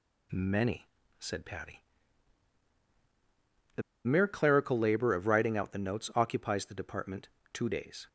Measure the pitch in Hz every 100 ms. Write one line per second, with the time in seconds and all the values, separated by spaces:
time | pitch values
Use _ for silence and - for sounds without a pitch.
0 | _ _ _ 92 95 101 117 - - _
1 | _ _ - 82 - 82 78 - _ _
2 | _ _ _ _ _ _ _ _ _ _
3 | _ _ _ _ _ _ _ - - _
4 | 117 156 196 - 151 143 139 120 110 110
5 | 120 90 104 107 113 107 - 101 95 104
6 | - 120 117 120 - 101 - 98 92 101
7 | - 95 - _ _ - 117 82 - -
8 | -